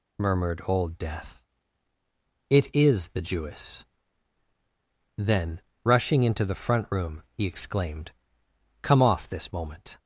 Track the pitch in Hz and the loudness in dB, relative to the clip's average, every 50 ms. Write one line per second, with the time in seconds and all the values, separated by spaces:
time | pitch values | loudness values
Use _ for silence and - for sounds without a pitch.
0 | _ _ _ - 101 101 95 90 87 87 85 85 - - 95 95 90 82 82 - | _ _ _ -2 0 0 2 2 0 -2 -2 -4 -2 0 0 0 0 -2 -4 -8
1 | 82 78 78 80 - - - - _ _ _ _ _ _ _ _ _ _ _ _ | -8 -8 -8 -10 -12 -14 -20 -20 _ _ _ _ _ _ _ _ _ _ _ _
2 | _ _ _ _ _ _ _ _ _ _ 139 143 135 - - 147 147 147 123 95 | _ _ _ _ _ _ _ _ _ _ 4 4 4 4 2 4 6 6 4 4
3 | 87 - _ 95 82 - 95 85 78 73 - - - - - - - _ _ _ | -2 -4 _ -8 -4 -2 -4 -4 -4 -6 -8 -10 -10 -10 -10 -12 -16 _ _ _
4 | _ _ _ _ _ _ _ _ _ _ _ _ _ _ _ _ _ _ _ _ | _ _ _ _ _ _ _ _ _ _ _ _ _ _ _ _ _ _ _ _
5 | _ _ _ - 101 101 110 95 85 82 82 85 _ _ _ _ _ 117 123 123 | _ _ _ -4 0 2 2 2 0 -2 -8 -10 _ _ _ _ _ 2 4 4
6 | - - 160 135 123 117 113 - 107 95 95 - - - 120 117 101 - 101 95 | 4 2 2 4 4 2 2 0 -2 -2 -2 -6 -2 0 0 0 0 -2 -4 -4
7 | 90 80 80 78 - _ _ - 104 90 - - - - - 101 90 80 76 78 | -4 -4 -8 -12 -16 _ _ -4 -4 -4 -2 -6 -6 -4 -4 -4 -4 -4 -6 -10
8 | 80 - _ _ _ _ _ _ _ _ _ _ _ _ _ _ - - 143 131 | -12 -14 _ _ _ _ _ _ _ _ _ _ _ _ _ _ 2 4 4 6
9 | 127 120 117 - - - 95 85 - - - 87 82 78 78 - _ - - _ | 6 4 2 0 -4 -10 -8 -8 -8 -8 -6 -8 -8 -8 -10 -12 _ -16 -16 _
10 | _ | _